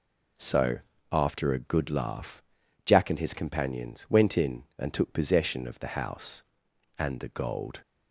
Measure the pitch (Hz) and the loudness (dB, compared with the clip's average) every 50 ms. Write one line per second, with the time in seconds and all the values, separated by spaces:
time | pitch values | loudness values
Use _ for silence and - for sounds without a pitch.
0 | _ _ _ _ _ _ _ _ - - - 73 65 62 58 - - _ _ _ | _ _ _ _ _ _ _ _ -4 2 2 2 2 2 -2 -4 -8 _ _ _
1 | _ _ - 78 73 71 - - 76 71 65 64 64 _ - 82 73 76 76 69 | _ _ 0 0 0 0 0 0 0 0 0 -2 -2 _ 0 0 2 2 -4 -4
2 | 60 55 53 55 - - - - _ _ _ _ _ _ _ _ _ - 104 92 | -4 -4 -6 -8 -12 -14 -16 -20 _ _ _ _ _ _ _ _ _ 6 6 6
3 | 92 - 85 73 82 76 - - 82 73 - 76 69 67 64 62 60 58 57 - | 8 4 -2 -2 -2 -4 -2 -4 -4 -4 -2 -2 -2 -2 -4 -6 -8 -10 -12 -14
4 | - - - 110 110 101 - - 78 67 62 62 - _ _ - 64 73 - - | -4 4 6 6 6 6 4 0 0 0 -2 -8 -12 _ _ -6 -6 -4 0 -2
5 | - - _ - 76 - 92 85 80 - - 65 62 60 58 - 62 58 - 71 | -2 -2 _ -4 0 4 4 2 2 2 -4 -6 -6 -8 -10 -10 -10 -8 -6 -6
6 | 60 50 50 50 - - - - _ _ _ _ _ _ _ _ _ _ _ - | -6 -6 -8 -10 -12 -14 -14 -14 _ _ _ _ _ _ _ _ _ _ _ -4
7 | 76 69 65 62 - 58 _ - 67 58 52 50 50 55 - - - _ _ _ | -4 -4 -4 -6 -10 -10 _ -6 -4 -4 -4 -6 -6 -8 -12 -16 -20 _ _ _
8 | _ _ | _ _